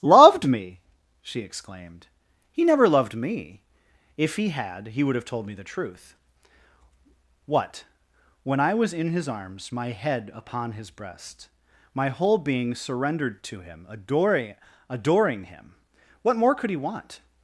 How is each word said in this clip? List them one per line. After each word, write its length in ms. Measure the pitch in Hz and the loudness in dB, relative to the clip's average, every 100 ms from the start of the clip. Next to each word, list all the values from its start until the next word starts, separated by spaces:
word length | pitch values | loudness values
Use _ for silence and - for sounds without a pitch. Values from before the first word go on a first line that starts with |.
'Loved 440 | 139 214 320 392 147 | 10 12 12 10 0
me!' 320 | 117 90 92 _ _ _ _ | -2 -4 -16 _ _ _ _
she 200 | - 123 | -10 -10
exclaimed; 640 | 98 - - 92 87 85 - _ _ _ _ | -10 -14 -14 -16 -16 -20 -20 _ _ _ _
'he 140 | - | 0
never 240 | 339 294 226 | 4 6 6
loved 260 | 143 117 | 6 2
me. 460 | 113 135 214 78 95 _ _ _ _ _ - | -4 -6 -8 -12 -20 _ _ _ _ _ -4
If 200 | 156 - | -2 0
he 120 | 214 | -4
had 400 | 143 101 90 107 | -4 -8 -10 -10
he 140 | 117 | -2
would 100 | 143 | 0
have 160 | 123 113 | 0 -4
told 160 | 120 | -8
me 80 | 104 | -8
the 100 | 98 | -12
truth. 520 | 98 - 131 90 - _ _ _ _ _ _ _ _ _ _ _ _ _ | -10 -8 -8 -10 -20 _ _ _ _ _ _ _ _ _ _ _ _ _
What, 380 | - 143 95 - - _ _ _ _ _ | -2 0 0 -12 -20 _ _ _ _ _
when 180 | 135 135 | -2 0
I 140 | 151 | 2
was 200 | 220 214 | 2 0
in 180 | 165 165 | -2 -2
his 180 | 170 143 | -2 -4
arms, 440 | 107 95 95 - | -8 -10 -14 -10
my 160 | 120 120 | -8 -8
head 440 | 104 147 127 101 | -6 -4 -4 -8
upon 380 | 113 - 123 117 | -16 -10 -8 -8
his 180 | 104 107 | -10 -16
breast, 580 | - 98 85 - - - _ _ _ _ | -16 -16 -16 -20 -20 -20 _ _ _ _
my 140 | 135 139 | -4 -4
whole 300 | 123 185 214 | 0 0 0
being 360 | 143 127 120 | 0 -2 -2
surrendered 720 | 117 - 123 139 165 131 101 | -6 -6 -4 -4 -2 -4 -6
to 160 | - 101 | -16 -16
him, 260 | 85 82 90 | -16 -18 -18
adoring 640 | 104 98 143 196 175 110 - - _ _ | -18 -2 0 2 0 -4 -14 -20 _ _
adoring 560 | 127 120 185 202 107 92 | -4 2 2 2 -2 -12
him, 280 | 82 - _ _ _ _ _ | -20 -20 _ _ _ _ _
what 160 | 220 233 | -2 2
more 160 | 233 | 2
could 160 | 277 226 | 2 -2
he 80 | 165 | -4
want? 420 | 147 220 - - _ _ | -6 -8 -14 -20 _ _